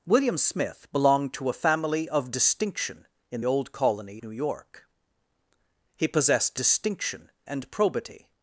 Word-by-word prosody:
William 250 -1 +3
Smith - - -1
belonged 140 -1 +3
to 135 - -5
a 125 - 0
family 160 +1 0
of 145 -5 -2
distinction 195 - +1 0.3
in 120 -2 -6
old 135 +2 -1
colony 105 -4 -2
New 110 - -12
York. 140 +7 -7 1.1
He - - +1
possessed - - +3
distinction 210 -3 +1 0.2
and 140 -2 -7
probity. 210 -3 -2
140 Hz, 130 wpm, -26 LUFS, 125-160 Hz, 1.1 s, William